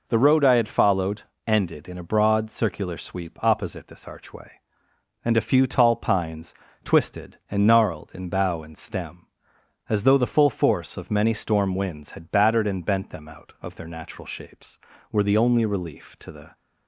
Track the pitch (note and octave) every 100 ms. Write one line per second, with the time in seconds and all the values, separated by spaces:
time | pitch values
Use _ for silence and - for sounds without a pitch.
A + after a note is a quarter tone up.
0 | _ A#2 C#3 D#3 C#3 B2 G#2+ - G#2 F#2+
1 | F#2+ G#2+ - _ - G#2+ F2+ D#2 E2+ F2+
2 | E2+ G#2+ G#2+ A2 A2 - G#2+ - F2+ E2
3 | - F2+ E2+ - A2+ A2 F2+ E2 - F2
4 | - D#2+ - - - - _ _ _ _
5 | _ _ B2 A2+ - C3 C3 - A#2+ A2+
6 | - F#2+ E2 D#2+ D#2+ _ - _ - D#3
7 | - - D#2 - _ G2+ G2+ A#2 G#2 D#2+
8 | - F2+ F#2 F#2 F#2+ E2 D#2 D#2 - F#2+
9 | E2 E2+ _ _ _ _ _ _ - G#2+
10 | A#2 C3+ B2+ - D3 - C3+ F#2+ E2 -
11 | E2+ G#2 A2 G#2+ - G#2 G2 F#2 G2 D2+
12 | D2 - E2 G2+ A2 A2+ G#2 F#2+ E2 G2
13 | G2 D#2+ D2+ D#2 - - F#2 - E2 E2
14 | D#2+ - D2+ - C#2+ - - - _ -
15 | _ G#2+ G2+ G#2 A#2+ A#2+ A2 G2 F2 C#2+
16 | - - - D2+ D#2 _ _ _